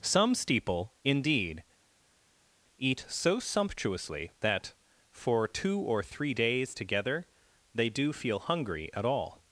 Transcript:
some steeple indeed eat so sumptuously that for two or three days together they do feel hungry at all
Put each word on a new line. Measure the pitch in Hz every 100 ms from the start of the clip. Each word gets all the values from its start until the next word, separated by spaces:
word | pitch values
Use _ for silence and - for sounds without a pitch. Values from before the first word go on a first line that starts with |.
some | - 185 226
steeple | 247 - 120 - 87 98 _
indeed | 139 139 139 139 87 80 - _ _ _ _ _ _ _ _ _ _ _
eat | 131 127 -
so | - 170 220
sumptuously | - 208 202 - 113 90 - 76 82 _
that | 107 98 - - _ _ _
for | - - 117 110
two | - 190 202
or | 190 107
three | - - 147
days | 120 117 127 127
together | - 101 101 104 151 - _ _ _ _
they | 113 117
do | 110 147
feel | 147 123 101
hungry | - 170 113 80 80
at | 101
all | 117 135 85 - _